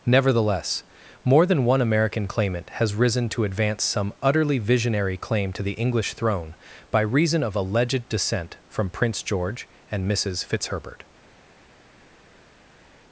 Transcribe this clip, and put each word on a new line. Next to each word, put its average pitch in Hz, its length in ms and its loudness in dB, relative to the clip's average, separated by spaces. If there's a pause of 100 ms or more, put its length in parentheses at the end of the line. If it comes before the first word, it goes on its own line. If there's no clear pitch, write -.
Nevertheless, 117 760 2 (400)
more 143 220 6
than 165 200 2
one 131 160 4
American 110 460 0
claimant 95 460 -2
has 104 240 -2
risen 120 360 2
to 113 120 -2
advance 104 400 -2
some 101 300 -2 (100)
utterly 147 340 2
visionary 107 600 0
claim 101 360 -2
to - 100 -6
the 98 100 -2
English 117 400 -2
throne 90 420 -2 (360)
by 110 100 4
reason 143 420 2
of 104 140 -2
alleged 117 520 0
descent 95 600 -4
from 98 240 -2
Prince - 320 -2
George 98 440 -4 (240)
and 95 160 -2
Missus 98 360 -2
Fitzherbert. - 640 -6 (2000)